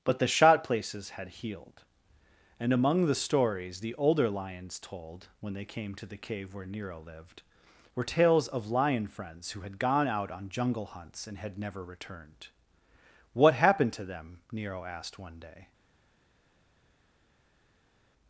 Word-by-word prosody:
But 130 0 +1
the 125 - +3
shot 160 +4 +8
places 105 -7 -4
had 95 -1 -11
healed. 95 +4 -12 0.8
And 120 +2 +1
among 140 +8 +4
the 140 -4 +2
stories 100 -11 0
the 115 +1 -6
older 145 -4 +3
lions 95 -3 -8
told 85 -1 -14
when 105 -2 -8
they 100 +1 -9
came 105 -2 -9
to 100 - -12
the 105 - -14
cave 100 -4 -9
where 100 -2 -11
Nero 95 -4 -9
lived, 80 +2 -18 0.5
were 125 - -2
tales 165 0 +5
of 115 -5 -6
lion 125 -3 +2
friends 85 -5 -11
who 100 - -11
had 95 +1 -13
gone 135 +3 +3
out 105 -5 -3
on 95 +2 -11
jungle 120 -1 -2
hunts 85 +2 -13
and 105 -2 -11
had 100 -1 -10
never 100 -3 -8
returned. 85 -3 -15 0.9
"What 150 +6 +8
happened 195 - +5
to 105 - -9
them?" 90 -2 -13
Nero 100 -5 -7
asked 90 +2 -10
one 90 -4 -15
day. 80 -1 -20
100 Hz, 155 wpm, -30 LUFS, 90-125 Hz, 0.9 s, shot